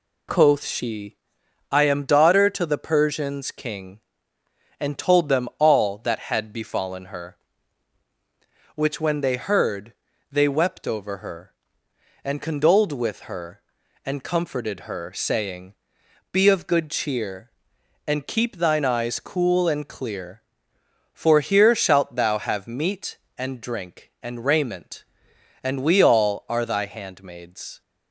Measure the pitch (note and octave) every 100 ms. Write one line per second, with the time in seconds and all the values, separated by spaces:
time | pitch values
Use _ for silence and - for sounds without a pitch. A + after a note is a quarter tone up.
0 | _ _ - - D3 C#3+ - - B2 G#2+
1 | G2+ _ _ _ _ _ _ C#3+ C#3+ C#3+
2 | C3+ C#3+ D#3+ G3 G3+ G3 D#3+ D3 - D#3
3 | D3+ D3 C#3+ C#3+ C3+ - B2 G2+ F#2 G2+
4 | _ _ _ _ _ _ _ _ D3 C#3+
5 | - F3+ D3+ C3+ B2 _ D#3 C#3 G#2 G#2
6 | A#2 A2+ - A#2+ A2 A2 G#2+ G#2+ F#2+ F#2
7 | F#2 F#2+ F2 _ _ _ _ _ _ _
8 | _ _ _ _ _ _ _ - D3+ -
9 | D#3 D3 C3+ B2 - G3+ B2 G2+ G#2 _
10 | _ _ _ C#3 D3 C#3 F3 - C3+ A2
11 | G2 G2 G2+ E2+ F#2 _ _ _ _ _
12 | _ _ C#3 C#3+ D#3+ D3 D3+ G3+ G3+ C3+
13 | A#2 G2+ - F#2+ E2+ G2 _ _ _ _
14 | - C#3 - E3+ E3+ B2+ A2 F#2+ - F#2
15 | E2+ F#2+ - A#2 G2+ F2+ F#2 _ _ _
16 | _ _ _ F#3 G3 G3 - E3+ D#3 -
17 | - B2 G#2 F#2 A2+ _ _ _ _ _
18 | - D3+ - A3 A#3 F3 E3 D#3 C#3 A#2+
19 | A#2 - - F3+ F3+ F3+ F3 D3 D3 -
20 | B2 G2 F2+ G#2 _ _ _ _ _ _
21 | _ _ D#3+ D3+ C#3 G3 G#3+ A#3 - C#3+
22 | C#3 B2 A2+ G#2+ A#2+ G#2 G2+ A#2+ E3 G3+
23 | - - _ - C3 B2+ A#2 A2+ F2+ -
24 | _ _ A#2+ A#2+ B2 D#3+ C3 F#2 - -
25 | _ _ _ _ _ _ C3 C3+ C#3 G3
26 | D#3 A#2 G#2 G2+ - A#2+ A2+ G#2 G#2 A2
27 | G2 F#2 F#2+ F2 F2 F2 - - _ _
28 | _